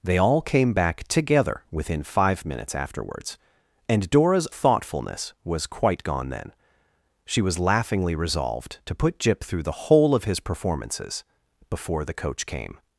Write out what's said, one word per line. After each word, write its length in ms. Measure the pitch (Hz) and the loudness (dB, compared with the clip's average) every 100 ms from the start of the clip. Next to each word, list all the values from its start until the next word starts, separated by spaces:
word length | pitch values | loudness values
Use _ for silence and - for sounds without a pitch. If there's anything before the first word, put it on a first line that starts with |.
They 140 | - 90 | 2 4
all 240 | 98 151 | 4 2
came 320 | - 135 127 | 2 2 4
back 340 | 95 85 85 - | 4 0 -2 0
together 560 | 165 151 147 92 - _ | 0 4 2 2 -4 _
within 340 | 80 73 80 | -6 -2 -4
five 400 | 73 - 95 95 | 0 2 2 2
minutes 300 | 78 64 55 | -4 -8 -6
afterwards, 640 | 69 69 - 50 - - - _ _ _ _ - | -6 -6 -8 -10 -10 -12 -14 _ _ _ _ 0
and 220 | 110 95 | 0 4
Dora's 380 | 143 165 185 160 | 4 6 2 0
thoughtfulness 800 | - 139 110 - 71 53 50 - _ | 0 2 2 0 -6 -6 -8 -12 _
was 220 | 85 82 - | -4 -4 -4
quite 360 | - 110 87 | 0 0 0
gone 260 | - 67 65 | -2 -4 -4
then. 240 | 58 - _ _ _ _ _ _ _ | -8 -10 _ _ _ _ _ _ _
She 160 | - - | -4 0
was 180 | 95 85 | 2 2
laughingly 560 | 90 107 113 101 90 | 2 2 2 0 0
resolved 640 | 80 82 80 64 57 - - | 0 -2 -2 -4 -6 -10 -16
to 100 | - | -10
put 240 | - 156 - | 0 0 2
Jip 240 | 110 101 | 0 0
through 200 | - 90 | -2 -4
the 240 | 78 - - | -4 -8 6
whole 280 | 156 151 | 6 6
of 100 | 131 | 2
his 160 | 110 87 | 0 -4
performances, 840 | - 87 98 76 53 - 50 - _ _ _ _ _ | -4 -4 -2 -4 -6 -10 -8 -10 _ _ _ _ _
before 340 | - - 80 | -8 -2 -4
the 100 | 73 | -4
coach 300 | - 73 - | -4 -6 -6
came. 340 | - 69 50 50 _ | -8 -8 -8 -14 _